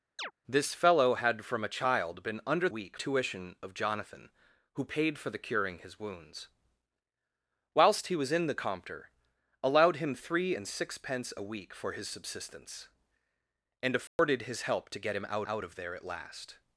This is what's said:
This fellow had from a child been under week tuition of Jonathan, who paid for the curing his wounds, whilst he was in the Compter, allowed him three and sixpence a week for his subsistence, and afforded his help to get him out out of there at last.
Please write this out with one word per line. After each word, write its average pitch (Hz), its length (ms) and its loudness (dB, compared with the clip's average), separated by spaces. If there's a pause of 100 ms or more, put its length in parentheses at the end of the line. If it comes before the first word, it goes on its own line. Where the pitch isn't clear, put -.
(480)
This 139 280 2
fellow 143 400 8
had 113 280 2
from 110 200 -2
a 104 100 -4
child 95 480 0
been 110 240 -6
under 170 240 2
week - 320 -6
tuition 110 680 -2
of 95 100 -12
Jonathan, 104 580 -4 (440)
who 135 100 -4
paid 151 340 0
for - 120 -6
the 104 80 -8
curing 98 400 -2
his 90 200 -16
wounds, 87 500 -10 (1300)
whilst 165 340 8
he 185 80 0
was 135 140 0
in 170 160 2
the 135 80 -2
Compter, 90 500 -6 (580)
allowed 151 340 6
him 139 180 -2
three 170 420 -2
and 101 140 -4
sixpence - 680 -6
a 101 60 -8
week 101 320 -10
for 117 160 -4
his 107 160 -8
subsistence, - 800 -12 (960)
and 127 120 2
afforded 135 480 2
his 120 180 -6
help 107 280 -2
to 101 100 -10
get 104 160 -4
him 101 100 -4
out 104 220 -4
out 104 220 -4
of 87 120 -12
there 87 200 -8
at - 100 -14
last. - 520 -12 (200)